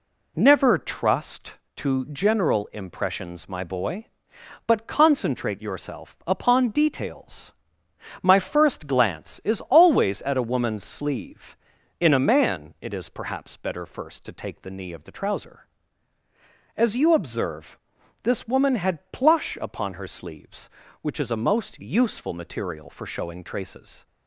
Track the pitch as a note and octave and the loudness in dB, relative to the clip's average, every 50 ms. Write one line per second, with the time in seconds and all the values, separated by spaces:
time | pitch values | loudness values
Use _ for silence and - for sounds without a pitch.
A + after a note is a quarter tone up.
0 | _ _ _ _ _ _ _ D3+ G3 C4+ D4 C#4 C#4 B3+ G3 D3 - - - - | _ _ _ _ _ _ _ 4 6 6 6 6 6 4 4 2 0 -8 -8 0
1 | - A2 A#2 D3+ - - - - _ - - _ _ _ _ - - C#3 C3 C3 | 2 2 2 2 -2 -10 -16 -16 _ -18 -20 _ _ _ _ -4 -2 0 0 0
2 | B2+ C#3+ D3 - F#3 G#3 A3+ A3 F#3 C#3+ A#2 G#2 G#2 - - G#2+ G2 F2+ - - | -2 -4 -6 0 0 2 2 2 2 2 2 2 0 -4 -8 -10 -10 -10 -4 -4
3 | G#2 F#2 - - G2 F2 F2 E2+ - - F#2+ F2+ F#2+ E2+ F#2+ F2+ F#2 A2 E3 G#3+ | -4 -2 -2 -6 -8 -8 -8 -10 -10 -8 -6 -6 -4 -4 -4 -4 -2 -4 -4 -6
4 | - _ _ _ _ _ _ - - - - - _ - A3+ A3 - - - - | -12 _ _ _ _ _ _ -20 -20 -20 -20 -10 _ 0 0 0 0 -6 2 4
5 | D4+ D#4+ D4 - - E3+ B2 - - A2+ G2 - G#2+ G#2 F#2+ F#2+ - - E2+ D#2 | 6 6 6 2 0 -2 -2 -2 -4 -4 -4 -4 -6 -6 -6 -6 -8 -10 -12 -12
6 | D#2 - - _ - - F#3+ - - B3 B3 C4 B3+ A3+ - D4+ D4+ D4+ - - | -14 -16 -20 _ -2 -2 -2 2 2 2 4 4 2 0 0 0 0 0 -2 -4
7 | G#2+ F2 D#2 D2 - - - - - - _ _ _ _ _ _ _ _ _ _ | -6 -6 -6 -10 -16 -16 -16 -16 -16 -18 _ _ _ _ _ _ _ _ _ _
8 | - - - - - F3+ F#3 G3 - - - G3 G3+ D4 - - - C#3 C#3 B2+ | -20 -20 -16 0 4 6 6 6 4 2 4 4 4 4 2 -2 -4 2 4 4
9 | A#2+ G2 E2 D#2 - - - - _ G3 A3+ - - _ C4 D#4+ F4+ F4 C4 D3 | 4 4 2 -4 -12 -16 -18 -6 _ -2 -2 -2 0 _ 8 8 8 10 6 4
10 | A2+ G2 G2+ - - C3+ C#3 C3 A#2+ A2+ B2 B2 A#2+ A#2 A2 G#2 - - - - | 4 2 0 -2 -2 0 0 0 0 0 0 0 2 0 0 -2 -6 -10 -10 -4
11 | D3 D3 C#3 A2+ F2 C#2 - _ - - - _ _ _ _ _ _ _ _ _ | -4 -2 -2 -2 -6 -10 -14 _ -20 -20 -20 _ _ _ _ _ _ _ _ _
12 | F3 D#3+ C#3+ C3 C3 F3 B3 D4 B3+ C3 F#2 D#2 D2 D#2 - _ - A#2+ G#2 F#2+ | 4 4 4 4 4 4 4 4 4 2 -2 -4 -8 -16 -16 _ -8 -6 -6 -6
13 | F2 - _ - G2+ - G#2 E2 - - - - - G2 E2+ F2+ F2 - - - | -8 -8 _ -10 -8 -6 -6 -8 -8 -14 -20 -8 -8 -6 -6 -6 -8 -8 -10 -10
14 | E2 D#2+ - - _ - F2+ - - G#2 F2 _ - F#2+ F#2+ F#2+ F#2+ F2+ E2+ D#2 | -10 -10 -12 -14 _ -14 -12 -8 -10 -10 -10 _ -12 -12 -10 -8 -8 -10 -10 -12
15 | _ - - - - G3+ G#3 - - - - - _ _ _ _ _ _ _ _ | _ -16 -10 -6 -4 -4 -4 -4 -6 -12 -20 -20 _ _ _ _ _ _ _ _
16 | _ _ _ _ _ _ _ _ _ _ _ _ _ _ _ - A#3 A3+ G3 B3 | _ _ _ _ _ _ _ _ _ _ _ _ _ _ _ 0 0 0 2 2
17 | D4 E4 E4+ C#4 E3 B2 A2 A#2 G2+ E2+ D#2 D#2 - - - _ _ _ _ _ | 4 4 4 2 2 -2 -2 -2 -2 -2 -4 -8 -14 -18 -20 _ _ _ _ _
18 | _ _ _ _ - A3+ B3 - - - A#3+ C4 C#4 C#4 C4 G3 E3 F#3+ F3 - | _ _ _ _ -2 -2 -2 -2 -2 -2 0 2 2 2 0 0 0 -2 -2 -2
19 | _ _ - - B3+ D4+ E4 D4+ - - - - - G#2 - - G#2+ G2 F#2 F#2+ | _ _ -6 2 4 4 4 4 0 -8 -8 -8 -10 -10 -6 -4 -4 -4 -4 -8
20 | G2 F2+ - - - F2 D#2+ D#2 - _ - - - - _ - - - - _ | -10 -10 -10 -10 -10 -10 -12 -12 -16 _ -18 -18 -18 -18 _ -20 -20 -20 -20 _
21 | - D3+ - - C#3 G#2+ A#2+ A2 A2+ D3 G3+ A#3 - - - - F#2+ G#2 D3 A3+ | -8 -6 -4 -4 -2 -2 -2 0 0 0 0 0 -2 -6 -16 -16 -10 -2 2 2
22 | B3+ G#3+ - - - G2 E2+ F2 F2 _ - - G#2 F2+ E2 D2+ D#2 D2 - - | 2 2 -2 -8 -8 -6 -6 -6 -8 _ -6 -6 -4 -4 -6 -8 -12 -18 -12 -12
23 | A2 - - - F#2 E2+ E2+ F2+ F2+ - - G#2 F#2+ - - - C2+ - - - | -10 -8 -6 -6 -6 -6 -8 -10 -12 -8 -8 -8 -8 -8 -12 -18 -18 -18 -20 -20
24 | _ _ _ _ _ | _ _ _ _ _